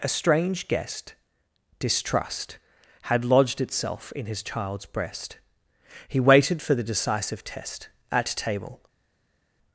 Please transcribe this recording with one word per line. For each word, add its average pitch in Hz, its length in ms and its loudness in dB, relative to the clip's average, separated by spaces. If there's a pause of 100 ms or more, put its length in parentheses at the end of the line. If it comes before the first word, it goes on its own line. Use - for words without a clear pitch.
A 135 60 0
strange 175 600 0
guest, - 460 -4 (680)
Distrust, - 760 -4 (460)
had 120 200 2
lodged 127 360 4
itself - 520 -4
in 117 140 -8
his 104 180 -6
child's 101 420 -6
breast. - 520 -8 (720)
He 135 120 0
waited 139 420 8
for 143 140 2
the 120 80 -2
decisive 107 600 -4
test, - 440 -12 (240)
at 123 140 0
table. - 560 -6 (920)